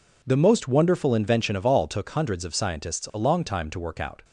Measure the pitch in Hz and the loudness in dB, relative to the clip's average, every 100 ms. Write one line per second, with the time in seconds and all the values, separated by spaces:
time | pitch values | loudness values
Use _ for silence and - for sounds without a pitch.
0 | _ _ - 135 180 233 - 131 170 180 | _ _ 0 4 6 4 2 2 4 2
1 | 147 113 104 117 110 98 110 131 78 107 | 2 2 2 2 2 0 2 2 2 -4
2 | - 147 151 90 90 - 101 78 87 - | -4 -4 -4 -4 -6 -4 -4 -4 -8 -8
3 | - - 120 175 - 92 78 90 85 80 | -8 -2 0 0 -2 -4 -4 -6 -8 -6
4 | 73 - _ | -8 -10 _